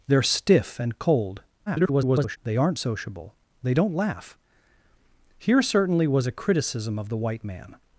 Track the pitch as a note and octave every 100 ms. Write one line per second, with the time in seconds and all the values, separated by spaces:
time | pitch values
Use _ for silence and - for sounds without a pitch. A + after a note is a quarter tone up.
0 | - C#3 - - - F3 - - A#2+ -
1 | - C#3 G2 G2 _ _ - D#3+ F3+ C#3
2 | B2+ C3 C3 - A#2 A2 D#3 E3+ B2+ G#2+
3 | - F#2+ E2 _ _ _ B2+ B2+ G#3 E3
4 | G#3 C3 - - _ _ _ _ _ _
5 | _ _ _ _ - C4 B3+ G#3 F#3+ E3+
6 | D#3+ C3+ B2 - - E3+ - A#2+ A2 G#2+
7 | G2+ A2+ A2+ A2+ G#2 F2+ - - _